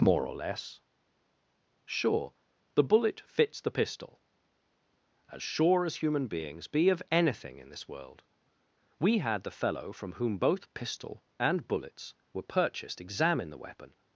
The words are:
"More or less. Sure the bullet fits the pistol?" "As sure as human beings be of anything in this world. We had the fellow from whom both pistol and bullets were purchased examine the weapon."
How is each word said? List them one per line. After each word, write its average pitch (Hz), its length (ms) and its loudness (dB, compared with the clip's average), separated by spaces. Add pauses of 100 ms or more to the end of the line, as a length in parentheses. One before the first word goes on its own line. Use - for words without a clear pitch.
"More 85 220 6
or 67 100 -6
less. - 460 -6 (1040)
Sure 104 480 0 (400)
the 151 80 6
bullet 214 420 4
fits - 380 0
the - 80 -2
pistol?" - 500 -2 (1120)
"As 131 120 -12
sure 175 420 2
as 160 120 -6
human 151 280 0
beings 82 400 -6
be 165 240 2
of 175 220 0
anything 131 480 2
in 67 100 -18
this - 180 -14
world. 67 360 -12 (760)
We 220 200 4
had 113 240 0
the - 140 -8
fellow 87 340 -2
from 92 220 -8
whom 110 260 0
both 165 340 0
pistol - 480 -10 (160)
and 143 300 0
bullets - 480 -4 (180)
were 95 80 -4
purchased - 580 -2
examine 101 520 -2
the 67 100 -12
weapon." 67 320 -16 (220)